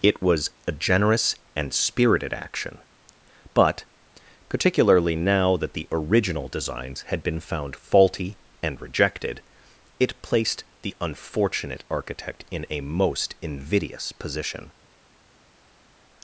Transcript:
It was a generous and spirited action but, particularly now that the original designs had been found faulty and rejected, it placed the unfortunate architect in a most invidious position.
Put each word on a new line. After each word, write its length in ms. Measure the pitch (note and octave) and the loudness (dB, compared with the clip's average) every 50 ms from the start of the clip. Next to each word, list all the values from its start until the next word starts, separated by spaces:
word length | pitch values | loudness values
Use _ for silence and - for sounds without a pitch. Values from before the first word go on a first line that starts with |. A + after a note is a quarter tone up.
| - | 4
It 180 | G#2 - - | 4 2 4
was 280 | F#2 F2+ E2+ D#2 D2 - _ _ _ | 2 2 2 2 0 -6 _ _ _
a 40 | - | -8
generous 640 | D2+ D2+ - - F#2 F#2+ G#2 G#2+ A2 A2+ - - - - _ _ _ | -6 -4 0 2 2 4 4 4 2 2 0 -2 -4 -6 _ _ _
and 180 | D2+ D2 C2+ - | -6 -6 -4 -2
spirited 600 | - - - - - B2 A#2+ F#2+ D#2+ - - - | -2 -4 -2 0 2 4 4 4 2 0 -4 -8
action 460 | - - - - - - - - - - _ _ _ _ - _ _ _ _ _ - _ - _ | -8 -10 -10 -10 -10 -10 -10 -12 -16 -20 _ _ _ _ -20 _ _ _ _ _ -20 _ 0 _
but, 300 | A#2+ F#2+ D#2 D#2 - - _ _ _ _ _ _ - - - - _ - | 4 4 4 2 -4 -12 _ _ _ _ _ _ -20 -20 -20 -20 _ -8
particularly 720 | - - A#2+ - F#3 F3 - B2 G2+ F#2+ F2+ E2+ E2+ E2 | -6 -4 0 0 2 2 4 6 6 6 6 4 2 0
now 400 | D#2+ E2+ F#2+ G2+ G2 F#2 F#2 F#2+ | 0 2 2 2 4 4 2 2
that 160 | E2+ - D2+ - | 2 -2 -4 -6
the 120 | D#2+ D#2 _ | -8 -6 _
original 560 | D#2+ E2 D#2 D#2 G2 A#2 G#2 F#2+ E2 D#2 C2+ | -4 -4 0 2 2 2 2 2 -4 -4 -6
designs 540 | B1 - - C#2 C#2 B1+ A#1+ B1 C2 C2+ - - | -6 -6 -6 -6 -6 -8 -8 -8 -10 -10 -12 -6
had 140 | - F#2+ E2 | -6 -6 -2
been 200 | - E2 D#2+ E2 | -2 -4 -4 -4
found 340 | - - E2+ D#2 D2 C#2+ - | -4 -4 -4 -4 -4 -6 -10
faulty 600 | - - - - G2 F#2+ F#2 - - F#2 F#2+ G2+ - - - - _ - | -12 -4 4 8 8 8 8 4 -2 -6 -8 -8 -12 -20 -20 -10 _ -6
and 160 | D#2+ C#2 C#2 | -6 -4 -6
rejected, 640 | B1+ B1 C2 - G2+ G2 - - - B1 - - - _ _ - - - - _ _ _ _ _ | -12 -6 2 2 2 2 2 -4 -6 -6 -6 -8 -14 _ _ -20 -20 -20 -20 _ _ _ _ _
it 220 | B2+ - - _ | 0 0 0 _
placed 420 | - - A#2+ A2+ A2+ - - - - _ _ _ - | -4 0 0 0 0 0 -4 -6 -12 _ _ _ -10
the 120 | G2 - _ | -10 -6 _
unfortunate 840 | F2 E2 C#2+ - - - - A2+ G#2 F#2+ - - - D2 C2 - - _ | -4 -4 -4 -8 -14 -6 0 0 0 2 0 -4 -6 -6 -10 -10 -6 _
architect 560 | - D2 - - D#2+ - - - - _ - - | -4 -4 -4 -6 -10 -8 -8 -10 -12 _ -12 -8
in 160 | F#2+ D#2+ D2+ - | -8 -8 -6 -6
a 100 | D#2 D2 | -6 -6
most 560 | C#2 C#2+ D#2+ F2+ G2 E2+ C#2 - - - - _ | -6 -4 0 2 2 2 2 -2 -6 -8 -8 _
invidious 720 | - D#2+ D2 C#2 C2+ D2 G2+ G2+ E2+ C#2+ - - - - - | -8 -8 -8 -8 -4 0 0 0 0 -2 -8 -10 -12 -12 -12
position. 580 | _ - D#2+ C#2 D#2 D2+ - - - - - _ _ _ _ _ _ _ _ _ _ _ _ _ _ _ _ _ _ _ _ _ _ _ _ _ _ _ _ _ _ | _ -10 -8 -6 -6 -6 -6 -8 -10 -14 -16 _ _ _ _ _ _ _ _ _ _ _ _ _ _ _ _ _ _ _ _ _ _ _ _ _ _ _ _ _ _